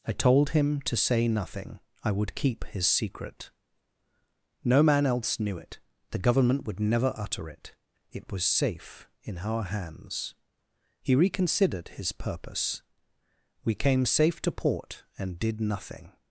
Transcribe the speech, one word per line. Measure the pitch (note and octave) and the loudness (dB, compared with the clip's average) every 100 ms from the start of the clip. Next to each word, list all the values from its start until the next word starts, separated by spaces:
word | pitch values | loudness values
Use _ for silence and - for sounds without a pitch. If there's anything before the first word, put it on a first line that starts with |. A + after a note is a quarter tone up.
I | - | -4
told | G2+ B2 C3+ D3 | 2 6 6 4
him | D#3 C#3+ D3 | 2 2 0
to | - B2 | -2 -2
say | - A#2 A#2 | 2 2 2
nothing; | A2 F#2 G2 F2+ F2+ _ _ | 0 -2 -8 -10 -14 _ _
I | A2 | -2
would | G2 G#2 | 0 -2
keep | - C#3 A2+ | 0 0 0
his | - G2 - | -4 -2 0
secret; | - G#2 - E2+ _ - _ _ _ _ _ _ _ _ _ _ _ | 0 -2 -6 -12 _ -20 _ _ _ _ _ _ _ _ _ _ _
no | B2 C3 | 4 6
man | D#3 C#3+ | 6 4
else | C#3+ B2 - - | 2 0 -2 -2
knew | G#2 F#2 | -2 -4
it. | - - _ _ _ | -8 -18 _ _ _
The | G2+ | 0
Government | B2 B2 B2 C#3 | 2 4 4 2
would | - F#2 | -2 -2
never | G#2+ A#2 B2+ | 0 2 0
utter | - G2+ - D#2+ | -2 -6 -6 -8
it. | C#2+ - _ _ _ _ | -12 -18 _ _ _ _
It | G2+ - | -12 -6
was | F#2+ | -4
safe | - - C3+ E2 - - - _ | -2 0 0 -2 -12 -20 -20 _
in | - F2+ | -8 -6
our | G2+ A2+ | -4 -4
hands. | F#2+ G2+ E2+ - - - - _ _ _ _ _ _ _ | -2 -4 -6 -10 -10 -10 -10 _ _ _ _ _ _ _
He | - | 0
reconsidered | B2+ F#3 - F3+ - F#3+ F#2+ - - | 4 4 2 0 2 0 0 -8 -8
his | F#2 | -8
purpose. | - A2 F#2 - - - - _ _ _ _ _ _ _ _ | -4 -6 -6 -8 -6 -6 -8 _ _ _ _ _ _ _ _
We | A#2 | -4
came | G#2 C#3 C3 B2+ | 2 2 4 2
safe | - D#3 - | 4 2 2
to | - | -4
port | - D3+ F2+ - - _ - | 0 0 0 -6 -18 _ -6
and | F#2+ F2 | -6 -2
did | A2 A2 | -2 0
nothing. | G#2+ G2+ - D#2+ D#2+ _ _ | -2 -2 -6 -14 -16 _ _